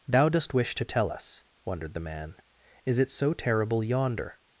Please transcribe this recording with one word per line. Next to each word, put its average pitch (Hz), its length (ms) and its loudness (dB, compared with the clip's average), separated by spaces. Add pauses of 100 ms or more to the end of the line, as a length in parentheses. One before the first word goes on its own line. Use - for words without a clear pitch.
"Thou 139 220 6
dost - 260 0
wish 123 200 2
to - 80 -4
tell 107 280 0
us," - 320 -10 (200)
wondered 80 300 -6
the 85 60 -6
man, 80 360 -8 (520)
"is 123 100 2
it 131 140 2
so 143 220 0
terrible 113 500 0
yonder?" 120 560 -2 (200)